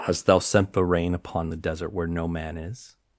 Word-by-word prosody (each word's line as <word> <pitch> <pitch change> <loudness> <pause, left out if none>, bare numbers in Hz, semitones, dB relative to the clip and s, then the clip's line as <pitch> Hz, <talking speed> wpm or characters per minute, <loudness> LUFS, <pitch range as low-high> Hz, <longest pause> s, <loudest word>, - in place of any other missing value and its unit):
'Hast - - -1
Thou - - +8
sent 100 -1 +2
the 95 - +3
rain 90 0 +1
upon 85 -2 -5
the 80 - -7
desert 80 +4 -5
where 85 -4 -3
no 85 0 -3
man 80 -1 -6
is?' 85 +10 -12
85 Hz, 225 wpm, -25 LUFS, 80-90 Hz, -, Thou